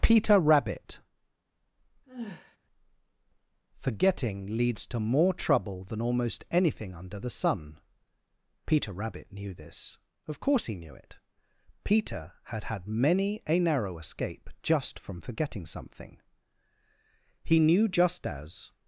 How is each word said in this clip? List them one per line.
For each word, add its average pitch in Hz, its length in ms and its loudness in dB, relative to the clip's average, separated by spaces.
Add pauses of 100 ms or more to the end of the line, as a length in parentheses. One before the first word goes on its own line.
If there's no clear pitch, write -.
Peter 214 380 6
Rabbit. 147 600 2 (2750)
Forgetting 107 840 -2
leads 120 300 0
to 120 120 -2
more 143 340 4
trouble 98 500 0
than 107 180 -4
almost 120 500 -2
anything 139 420 0
under 90 260 -10
the 117 100 -6
sun. 80 500 -2 (840)
Peter 151 260 2
Rabbit 98 400 -8
knew 98 220 -8
this. - 460 -12 (280)
Of 151 120 -8
course 277 260 2
he 107 100 -4
knew 80 200 -12
it. - 240 -20 (640)
Peter 110 500 0 (120)
had 107 200 -6
had 95 220 -6
many 180 600 0
a 175 120 2
narrow 120 380 0
escape - 520 -6 (140)
just - 340 0
from 90 240 -10
forgetting 110 460 -6
something. - 560 -12 (1200)
He 165 140 6
knew 175 280 6
just 175 380 2
as 76 480 -8 (140)